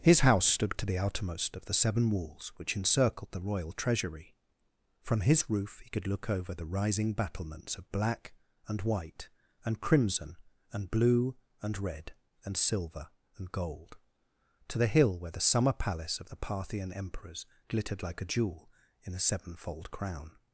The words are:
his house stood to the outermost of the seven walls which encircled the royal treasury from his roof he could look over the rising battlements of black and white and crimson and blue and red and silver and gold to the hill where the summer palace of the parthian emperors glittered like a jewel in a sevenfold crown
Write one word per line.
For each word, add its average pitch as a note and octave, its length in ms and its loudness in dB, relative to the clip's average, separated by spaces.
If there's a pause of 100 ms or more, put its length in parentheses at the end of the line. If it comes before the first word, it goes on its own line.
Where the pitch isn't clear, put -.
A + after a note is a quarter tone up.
his E3 200 8
house A2+ 260 8
stood - 320 0
to - 100 -4
the F#2+ 140 0
outermost F#2 560 -2
of - 120 -12
the - 60 -2
seven A2+ 380 4
walls E2+ 460 -4
which - 180 -6
encircled G#2 560 2
the F2+ 100 -6
royal F#2 300 -2
treasury F2+ 640 -2 (680)
from A2 200 0
his C#3 280 4
roof G#2 320 -2
he - 80 -20
could F#2 160 -4
look G2 240 -2
over F#2 240 -2
the E2 120 -6
rising G#2 480 0
battlements E2 640 -6
of - 160 -18
black A2 400 -2 (340)
and G#2+ 140 -4
white F#2+ 480 -2 (360)
and A2 140 -2
crimson G2 560 2 (380)
and G2+ 180 -4
blue A#2+ 460 2 (240)
and G#2+ 180 -4
red D#2+ 320 -6 (320)
and F#2+ 140 -6
silver D#2+ 500 -4 (300)
and F#2 160 -10
gold E2+ 460 -6 (680)
to - 120 -4
the A#2 100 4
hill A2 280 6
where E2+ 140 -8
the E2 80 -10
summer B2 340 4
palace E2 460 -4
of - 100 -14
the - 80 -12
parthian F#2+ 540 -6
emperors F2+ 560 -10 (220)
glittered G#2 340 -2
like E2+ 200 -6
a F#2 80 -6
jewel G2+ 400 -2 (320)
in F#2 120 -8
a F#2 60 -6
sevenfold E2+ 680 -4
crown D#2+ 500 -8 (140)